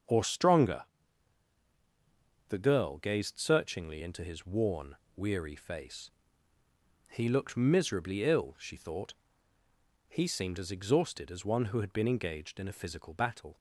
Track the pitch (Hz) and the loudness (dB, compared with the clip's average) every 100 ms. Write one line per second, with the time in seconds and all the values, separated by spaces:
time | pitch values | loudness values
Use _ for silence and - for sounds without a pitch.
0 | - 117 - - 175 170 113 69 - _ | 4 2 2 4 8 8 6 0 -10 _
1 | _ _ _ _ _ _ _ _ _ _ | _ _ _ _ _ _ _ _ _ _
2 | _ _ _ _ _ 98 120 139 85 73 | _ _ _ _ _ 0 4 4 2 -4
3 | 101 104 101 - - 156 - - 82 76 | -2 -2 -2 -6 2 2 2 -8 -8 -8
4 | 85 87 87 80 90 104 110 82 69 71 | -8 -8 -10 -10 -4 0 0 0 -8 -18
5 | _ - 101 98 78 73 - 82 67 - | _ -6 -2 -2 -4 -12 -10 -10 -10 -16
6 | - _ _ _ _ _ _ _ _ _ | -16 _ _ _ _ _ _ _ _ _
7 | _ - 117 131 - - 127 185 165 95 | _ -4 2 0 0 2 4 4 2 -2
8 | 85 98 123 156 67 - - - - 82 | -2 0 2 2 0 -12 -14 -12 -8 -8
9 | 107 - _ _ _ _ _ _ _ _ | -8 -14 _ _ _ _ _ _ _ _
10 | _ - 170 - 92 90 87 95 98 147 | _ -4 -2 -2 -4 -4 -6 -8 2 4
11 | 175 - - 90 104 117 113 117 101 107 | 4 -6 -10 -8 0 0 2 -2 -2 0
12 | 113 123 87 78 78 - 95 - 85 85 | 0 0 -2 -6 -10 -10 -10 -8 -10 -10
13 | - 85 120 - 76 - | -12 -4 -4 -4 -18 -20